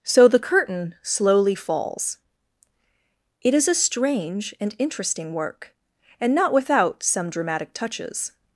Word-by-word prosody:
So 250 -1 +8
the 250 0 +4
curtain 180 - -1
slowly 200 -2 +3
falls. - - -4 1.2
It 250 +2 +2
is 295 -1 +4
a 350 - +3
strange 230 - 0
and 205 +1 -5
interesting 195 - -3
work, 160 -1 -8 0.5
and 240 +3 +1
not 360 -2 +2
without 270 +1 +2
some 180 -4 +1
dramatic 160 -2 -5
touches. 230 0 -6
215 Hz, 125 wpm, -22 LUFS, 175-270 Hz, 1.2 s, So